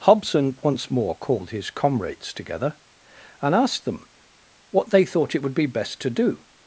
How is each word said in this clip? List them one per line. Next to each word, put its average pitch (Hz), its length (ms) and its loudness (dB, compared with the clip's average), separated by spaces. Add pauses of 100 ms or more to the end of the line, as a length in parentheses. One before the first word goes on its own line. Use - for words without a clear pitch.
Hobson 156 600 4
once - 260 -2
more 110 260 0
called 98 360 -4
his 101 180 -8
comrades 104 640 -2
together, 101 440 -6 (640)
and 143 120 2
asked 247 320 0
them - 240 -8 (600)
what - 220 0
they 196 120 6
thought 165 320 0
it 139 80 -2
would 135 120 -4
be 156 120 2
best 117 360 -6
to 131 80 -2
do. 143 360 0 (200)